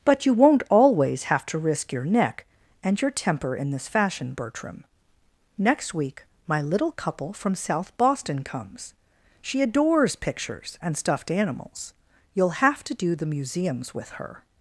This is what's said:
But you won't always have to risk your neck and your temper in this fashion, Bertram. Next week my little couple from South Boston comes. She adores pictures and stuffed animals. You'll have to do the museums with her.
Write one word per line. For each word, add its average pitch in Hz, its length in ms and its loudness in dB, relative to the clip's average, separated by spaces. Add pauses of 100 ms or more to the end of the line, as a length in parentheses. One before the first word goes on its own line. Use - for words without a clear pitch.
But 277 220 4
you 269 80 4
won't 269 360 6
always 180 540 4
have - 240 0
to - 100 -6
risk 156 340 -2
your 127 140 -4
neck 180 400 0 (360)
and 196 180 0
your 277 100 0
temper 143 440 -2
in 139 160 -4
this 135 180 -6
fashion, 185 440 -2
Bertram. - 520 -12 (720)
Next 233 360 0
week 143 300 -4 (240)
my 151 140 2
little 180 280 0
couple 156 420 -6
from 196 220 -4
South 175 420 -4
Boston 233 460 0
comes. - 520 -12 (460)
She - 220 -2
adores 285 540 4
pictures - 640 -8
and 160 180 -4
stuffed - 320 -2
animals. - 640 -4 (400)
You'll 180 280 0
have 277 240 2
to - 80 -8
do 175 220 -2
the 156 100 -6
museums 147 680 -4
with - 180 -10
her. - 320 -14 (180)